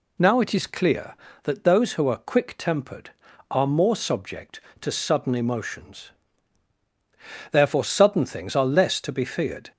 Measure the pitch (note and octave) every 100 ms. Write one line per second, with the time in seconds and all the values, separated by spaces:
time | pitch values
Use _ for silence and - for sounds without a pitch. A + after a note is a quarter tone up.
0 | _ - F3+ B3 A3 G3 - - F3 A#2+
1 | - - - - - C#3 F3 F#3+ A#3+ -
2 | C#3 A2+ - B3 A#3+ - - D#3 C3 -
3 | - _ _ - _ C3 C#3 D3 G3+ A3
4 | - A#2+ F#2+ D#2+ - - - _ - -
5 | - D3+ - B2 A#2+ A#2+ - - - -
6 | - _ _ _ _ _ _ _ _ _
7 | _ _ - - - D3+ C#3+ C#3+ A#2+ -
8 | G3+ G3 B2+ - F#2 C#3+ C3 D3+ F3+ -
9 | - C3 B2 - C#3+ D2+ -